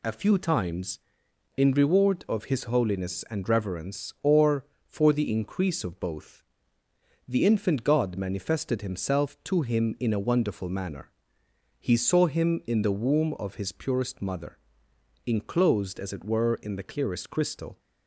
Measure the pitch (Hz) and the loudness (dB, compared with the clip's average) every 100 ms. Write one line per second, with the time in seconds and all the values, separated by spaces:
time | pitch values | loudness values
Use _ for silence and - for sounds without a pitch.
0 | 113 - 202 196 175 143 90 85 92 - | -8 -2 2 2 2 0 0 -4 -6 -12
1 | _ _ _ _ _ - 139 135 143 190 | _ _ _ _ _ 2 2 4 4 4
2 | 196 185 - 110 - 131 - 123 113 95 | 2 0 -4 -6 -2 -4 0 0 2 0
3 | 90 - - 104 98 113 104 85 85 - | -2 -8 -6 -6 2 0 0 -6 -8 -10
4 | - _ 147 151 151 143 - _ _ - | -14 _ 4 4 4 0 -6 _ _ 2
5 | 151 143 156 110 104 - 190 - 92 87 | 2 4 0 -2 -2 0 0 0 -8 -6
6 | 90 78 - - _ _ _ _ _ _ | -6 -6 -12 -20 _ _ _ _ _ _
7 | _ _ - 123 190 214 - 143 - 147 | _ _ -4 2 4 4 2 0 2 2
8 | 98 92 95 95 - 160 - 110 98 92 | 0 -4 -4 -4 -2 -4 -2 -4 -4 -6
9 | - 139 147 - - 185 120 113 113 - | -2 -2 -2 -6 -2 -2 0 0 0 0
10 | 120 104 104 123 104 - 90 95 92 71 | -2 0 2 0 0 -4 -4 -4 -4 -8
11 | - _ _ _ _ _ _ _ - 117 | -14 _ _ _ _ _ _ _ 2 2
12 | - 175 175 156 170 165 - 117 101 101 | 4 4 4 2 0 0 0 0 2 0
13 | 120 151 160 - 101 - 98 - - 127 | 2 2 0 -2 -8 -6 -8 -6 -4 -2
14 | 123 - 95 90 80 - _ _ _ _ | -2 -4 -4 -4 -8 -16 _ _ _ _
15 | _ _ - 113 - 165 180 107 98 - | _ _ -2 -2 -2 2 4 2 0 -6
16 | 98 101 104 110 117 117 110 98 - 147 | -8 -8 -2 0 0 -2 -4 -8 -6 -4
17 | 123 90 - - 151 - 78 - _ _ | -4 -4 -6 -4 -4 -6 -12 -14 _ _